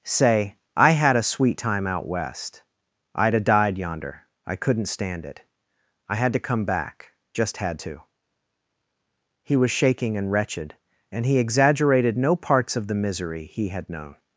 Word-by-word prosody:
Say, 110 Hz, -6 st, +2 dB, 0.2 s
I 150 Hz, -, +8 dB
had 150 Hz, -5 st, +4 dB
a 120 Hz, -, +2 dB
sweet 125 Hz, +2 st, +1 dB
time 100 Hz, -4 st, -2 dB
out 90 Hz, -3 st, -4 dB
West! 90 Hz, -7 st, -7 dB, 0.5 s
I'd 110 Hz, +2 st, +2 dB
a 115 Hz, -, +4 dB
died 105 Hz, -2 st, +3 dB
yonder; 80 Hz, -6 st, -9 dB, 0.2 s
I -, -, -5 dB
couldn't 115 Hz, -5 st, -1 dB
stand 90 Hz, -5 st, -5 dB
it, 70 Hz, -, -14 dB, 0.7 s
I 100 Hz, -, -3 dB
had 125 Hz, +2 st, +1 dB
to 130 Hz, -, +1 dB
come 120 Hz, -5 st, -2 dB
back 95 Hz, -2 st, -5 dB, 0.2 s
just -, -, -2 dB
had -, -, -5 dB
to!" -, -, -11 dB, 1.4 s
He 145 Hz, -, 0 dB
was 125 Hz, -2 st, +3 dB
shaking 125 Hz, -5 st, +1 dB
and 100 Hz, 0 st, -4 dB
wretched, 105 Hz, -7 st, -3 dB, 0.4 s
and 115 Hz, +4 st, -4 dB
he 135 Hz, 0 st, +3 dB
exaggerated 130 Hz, 0 st, +3 dB
no 150 Hz, +7 st, +3 dB
parts 130 Hz, -8 st, +1 dB
of 105 Hz, -4 st, -4 dB
the 105 Hz, -, -3 dB
misery 90 Hz, -6 st, -4 dB
he 105 Hz, +3 st, -5 dB
had 90 Hz, -2 st, -9 dB
known. 75 Hz, -4 st, -12 dB
110 Hz, 165 wpm, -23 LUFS, 95-125 Hz, 1.4 s, I